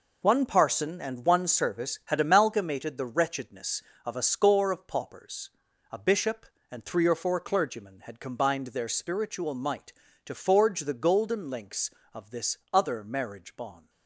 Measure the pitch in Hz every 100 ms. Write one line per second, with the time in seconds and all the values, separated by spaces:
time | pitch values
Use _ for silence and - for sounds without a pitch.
0 | _ _ 190 254 262 190 151 - 151 175
1 | 143 123 131 175 180 - 135 104 135 -
2 | - 151 151 190 220 214 175 139 160 131
3 | 127 123 165 - 117 95 - - _ _
4 | - 123 - - 202 202 196 180 - 139
5 | - 95 - - - _ _ _ _ 113
6 | 101 196 113 110 - _ _ 123 - 175
7 | 170 170 180 180 - 196 151 117 98 95
8 | - 113 131 120 139 135 123 123 117 -
9 | - 185 214 - 160 127 139 131 - _
10 | _ _ - 131 - 190 220 185 143 123
11 | 156 196 220 226 156 123 98 - - _
12 | _ 117 104 120 - - _ 190 151 117
13 | 104 135 117 101 85 - 113 85 80 _